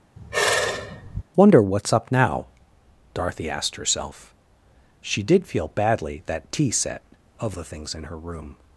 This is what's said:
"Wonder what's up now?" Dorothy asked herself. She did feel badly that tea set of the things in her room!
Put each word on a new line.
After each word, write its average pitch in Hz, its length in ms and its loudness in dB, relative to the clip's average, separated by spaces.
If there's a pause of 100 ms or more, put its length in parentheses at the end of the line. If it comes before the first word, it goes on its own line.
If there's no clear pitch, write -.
(1400)
"Wonder 185 240 10
what's 101 300 0
up 120 220 0
now?" 87 340 2 (640)
Dorothy 87 360 -6
asked 73 260 -6
herself. - 580 -6 (680)
She - 200 -4
did 170 280 2
feel 85 180 -2
badly 82 600 -2
that 82 260 -8
tea 139 180 0
set - 320 -4 (380)
of 101 160 -6
the 87 120 -10
things 78 280 -12
in 80 120 -10
her 80 120 -12
room! 80 400 -12 (200)